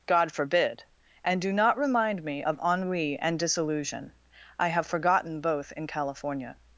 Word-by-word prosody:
"God 170 -2 +4
forbid. 165 - +1 0.4
And 180 +1 +2
do 195 +1 -1
not 215 +4 +5
remind 230 - +1
me 145 -2 -5
of 155 0 -1
ennui 175 -4 0
and 165 0 0
disillusion. 155 -3 -1 0.5
I 175 - +3
have 170 -1 0
forgotten 175 -2 +1
both 150 -3 -2
in 155 - -7
California. 140 - -5
165 Hz, 150 wpm, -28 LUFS, 150-180 Hz, 0.5 s, not